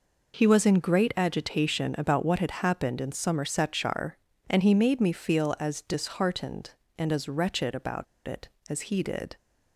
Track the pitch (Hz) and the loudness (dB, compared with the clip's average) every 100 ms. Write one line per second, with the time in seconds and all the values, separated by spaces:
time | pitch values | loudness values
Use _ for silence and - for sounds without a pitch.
0 | _ _ _ - 220 214 208 185 165 180 | _ _ _ 2 6 6 6 4 4 2
1 | 233 - 180 156 151 156 151 - 135 131 | 2 0 0 -2 -4 -2 0 0 -4 -2
2 | 151 143 147 175 160 - 185 180 131 123 | 0 2 2 0 -2 -2 -2 0 -2 -4
3 | 135 - - 160 139 - 151 - - - | -6 -4 -2 -2 -2 -2 -2 -2 -4 -4
4 | - - _ _ - 190 190 202 240 262 | -6 -10 _ _ 0 4 6 6 4 2
5 | 196 170 - 160 151 - 151 147 _ 151 | 0 0 0 0 0 -2 -4 -6 _ -6
6 | - - 185 180 - - - _ _ - | -6 -2 -2 -2 -8 -10 -14 _ _ -6
7 | 160 151 147 143 180 - 123 131 123 - | -2 -2 -2 -2 -2 -2 -4 -4 -6 -8
8 | - _ - - - _ - 147 - 196 | -10 _ -12 -12 -14 _ -10 -10 -4 -4
9 | - 50 - - _ _ _ | -2 -6 -8 -14 _ _ _